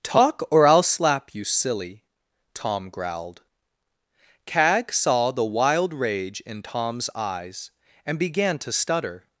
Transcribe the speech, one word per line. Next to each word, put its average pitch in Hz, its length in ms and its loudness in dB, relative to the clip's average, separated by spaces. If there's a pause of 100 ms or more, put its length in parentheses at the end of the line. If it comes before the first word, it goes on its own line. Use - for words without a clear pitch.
"Talk 254 380 4 (100)
or 156 140 8
I'll 160 180 8
slap 147 520 0
you 104 80 -10
silly!" 101 600 -4 (500)
Tom 98 340 -6
growled. 87 540 -10 (1040)
Cag 175 440 2
saw 123 380 2
the 127 160 0
wild 143 480 0
rage 104 480 -4
in 107 220 -14
Tom's 117 500 -6
eyes 95 560 -10 (340)
and 156 140 -8
began 175 420 -4
to - 120 -10
stutter. 113 560 -4 (140)